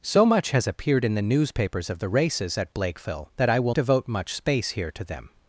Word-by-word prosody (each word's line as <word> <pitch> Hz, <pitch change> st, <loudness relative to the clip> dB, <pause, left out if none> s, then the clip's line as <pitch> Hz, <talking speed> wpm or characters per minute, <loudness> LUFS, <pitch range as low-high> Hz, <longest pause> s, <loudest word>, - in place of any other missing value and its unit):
So 205 Hz, +2 st, +6 dB
much 225 Hz, -5 st, +4 dB
has 130 Hz, -4 st, +2 dB
appeared 135 Hz, -4 st, +1 dB
in 110 Hz, -, +1 dB
the 105 Hz, -, -1 dB
newspapers 105 Hz, -, 0 dB
of 85 Hz, -, -6 dB
the 95 Hz, -, -4 dB
races 100 Hz, -, 0 dB
at 90 Hz, -, -4 dB
Blakeville 95 Hz, -5 st, -6 dB
that 125 Hz, -2 st, +3 dB
I 115 Hz, +2 st, +4 dB
will 120 Hz, -1 st, 0 dB
devote 135 Hz, -1 st, +2 dB
much 95 Hz, -7 st, -4 dB
space 135 Hz, -8 st, -1 dB
here -, -, -5 dB
to -, -, -10 dB
them. -, -, -12 dB
120 Hz, 230 wpm, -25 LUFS, 95-140 Hz, -, So